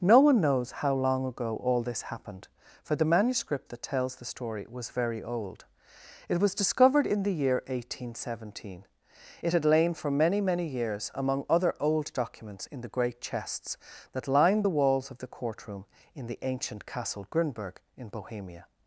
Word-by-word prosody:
No 220 +8 +10
one 275 -5 +7
knows 135 -5 +2
how 140 -2 0
long 130 0 +1
ago 120 -3 -4
all 125 -1 +1
this 120 -2 -5
happened, 105 -4 -10 0.3
for 150 - -1
the 160 - +2
manuscript 175 - +2
that 120 0 -12
tells 130 -1 -2
the 125 - -15
story 110 -4 -6
was 120 -1 -8
very 120 -3 -2
old 115 -5 -7 0.6
it 175 - +1
was 200 0 +2
discovered 260 +8 +6
in 205 0 +1
the 200 0 0
year 135 -6 +1
eighteen 125 -2 -6
seventeen. 105 -6 -8 0.6
It 170 +1 0
had 170 -3 +2
lain 160 +3 +5
for 145 -3 -4
many, 165 +8 +3
many 175 -3 0
years 115 -6 -3
among 135 0 -1
other 175 +1 +3
old 150 0 +1
documents 110 -5 -6
in 135 -5 -11
the 120 - -10
great 120 -1 -1
chests - - -5 0.3
that 130 +1 -6
lined 180 +10 +5
the 195 -5 +1
walls 135 -2 +2
of 130 - -13
the 130 - -9
courtroom 110 -5 -8 0.3
in 135 -5 -9
the 120 - -7
ancient 130 -5 -4
Castle 105 -5 -5
Grünberg 115 - -2 0.2
in 125 -4 -12
Bohemia. 95 -5 -10
130 Hz, 180 wpm, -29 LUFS, 115-160 Hz, 0.6 s, No